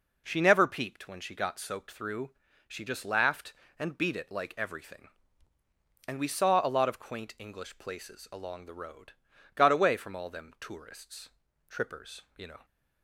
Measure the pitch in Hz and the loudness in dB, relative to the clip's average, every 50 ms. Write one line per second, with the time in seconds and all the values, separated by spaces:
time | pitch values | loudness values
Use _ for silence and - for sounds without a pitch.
0 | _ _ _ _ _ - - 165 165 185 208 196 180 143 - - 127 95 _ - | _ _ _ _ _ -6 -2 6 8 8 10 10 8 4 4 -6 -6 -6 _ -14
1 | - - 95 90 - - 95 92 101 90 - - - - 101 98 _ - - - | -16 -14 -12 -12 -12 -12 -4 -2 -2 -2 -2 -6 -6 -6 -6 -6 _ -12 -12 -6
2 | 113 107 104 113 135 135 _ _ _ _ _ _ _ _ - - 110 120 127 - | -6 -4 -4 -4 -6 -8 _ _ _ _ _ _ _ _ -12 -10 -6 -6 -6 -6
3 | - 98 107 110 117 135 147 - - - - _ _ _ _ - 151 170 143 - | -2 2 4 4 4 4 2 0 -14 -20 -20 _ _ _ _ -6 -6 -6 -2 -2
4 | - 180 135 95 78 _ 95 101 92 - - - 110 98 87 78 - - - - | -2 -2 -2 -4 -8 _ -6 -6 -6 -6 -4 -6 -6 -6 -6 -12 -12 -16 -20 -20
5 | - - _ _ _ _ _ _ _ _ _ _ _ _ _ _ _ _ _ _ | -20 -20 _ _ _ _ _ _ _ _ _ _ _ _ _ _ _ _ _ _
6 | - - 135 135 143 143 - - 196 190 185 180 - 135 131 131 131 127 117 - | -12 -10 -4 -4 -4 -4 0 2 4 6 6 4 4 4 4 4 2 2 0 -6
7 | - - 123 113 110 107 - - 104 107 98 95 92 - - _ - 98 92 85 | -12 -10 -8 -8 -8 -10 -12 -14 -14 -12 -10 -12 -12 -12 -14 _ -10 -8 -8 -8
8 | - - - - - - - 95 95 90 90 87 87 85 85 87 85 80 76 67 | -10 -16 -18 -18 -16 -16 -12 -10 -8 -10 -10 -10 -12 -14 -12 -12 -12 -12 -12 -18
9 | - - - _ _ _ _ - - _ _ - 143 143 143 156 196 170 120 101 | -20 -20 -20 _ _ _ _ -20 -20 _ _ 8 8 8 8 6 4 4 4 2
10 | - - 95 90 90 87 85 82 80 80 80 _ - - 104 80 73 - - - | -4 -10 -10 -8 -8 -8 -10 -12 -14 -14 -18 _ -12 -12 -12 -12 -14 -16 -18 -20
11 | - _ - - - - _ _ _ _ _ _ _ _ - - - - - - | -18 _ -18 -18 -18 -20 _ _ _ _ _ _ _ _ -6 -6 -6 -6 -6 -16
12 | - - - - _ _ _ - 92 85 76 - - _ _ _ _ _ _ _ | -16 -16 -18 -18 _ _ _ -16 -16 -16 -16 -18 -20 _ _ _ _ _ _ _